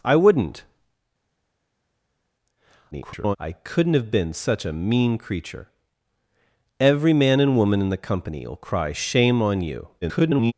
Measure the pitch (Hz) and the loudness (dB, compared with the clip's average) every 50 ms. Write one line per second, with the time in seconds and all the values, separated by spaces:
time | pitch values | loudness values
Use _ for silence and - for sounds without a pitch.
0 | - 120 143 160 180 208 196 139 92 71 - - - _ _ _ _ _ _ _ | 2 2 2 6 6 6 6 4 0 -4 -6 -14 -20 _ _ _ _ _ _ _
1 | _ _ _ _ _ _ _ _ _ _ _ _ _ _ _ _ _ _ _ _ | _ _ _ _ _ _ _ _ _ _ _ _ _ _ _ _ _ _ _ _
2 | _ _ _ _ _ _ _ _ _ _ _ _ _ _ _ _ _ _ 76 69 | _ _ _ _ _ _ _ _ _ _ _ _ _ _ _ _ _ _ -14 -14
3 | - - - - - 104 98 _ - 80 85 _ _ - - 170 170 175 160 139 | -14 -14 -12 -6 -4 -4 -4 _ -6 -10 -10 _ _ -4 -2 0 2 2 2 0
4 | 117 107 110 104 87 82 78 - - 139 113 - - 85 76 80 87 104 120 123 | 0 0 -2 0 0 -2 -6 -6 -4 -4 -4 -4 -4 -8 -6 -4 -2 0 2 2
5 | 123 120 117 113 - - 104 85 - - - 58 - _ _ _ _ _ _ _ | 2 0 0 -4 -6 -8 -8 -8 -8 -12 -16 -16 -18 _ _ _ _ _ _ _
6 | _ _ _ _ _ _ _ _ _ _ _ _ _ _ _ _ 131 139 143 143 | _ _ _ _ _ _ _ _ _ _ _ _ _ _ _ _ 4 4 4 4
7 | 151 165 156 147 139 135 131 139 143 139 131 117 104 101 101 98 98 95 95 - | 2 2 4 4 4 4 4 4 4 4 4 4 4 4 2 2 0 -2 -2 -4
8 | - - 104 90 - 87 78 69 62 58 64 - - - - 90 80 76 - - | -4 -4 -4 -4 -4 -8 -10 -10 -10 -12 -14 -14 -8 -6 -4 -4 -4 -4 -6 -8
9 | - - - 127 120 123 120 120 110 104 101 95 87 78 65 - - - _ _ | -8 -2 2 2 4 4 2 2 0 0 0 -2 -4 -4 -8 -10 -12 -16 _ _
10 | 87 80 - - 165 160 143 139 113 117 - | -8 -6 -2 -2 0 0 2 0 0 0 0